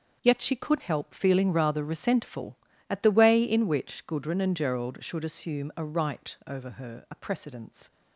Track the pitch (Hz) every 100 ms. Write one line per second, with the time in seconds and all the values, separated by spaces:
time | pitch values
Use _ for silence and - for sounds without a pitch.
0 | _ _ 240 247 - 262 - 294 - 156
1 | - - 190 185 190 165 156 151 147 160
2 | - 247 - - - - _ _ _ 196
3 | 214 202 220 226 233 226 214 143 - -
4 | - 156 143 180 190 175 143 127 123 127
5 | - 165 156 - 170 147 143 - 156 160
6 | 151 - - - - 139 123 110 123 113
7 | - - - 185 147 123 113 - - _
8 | _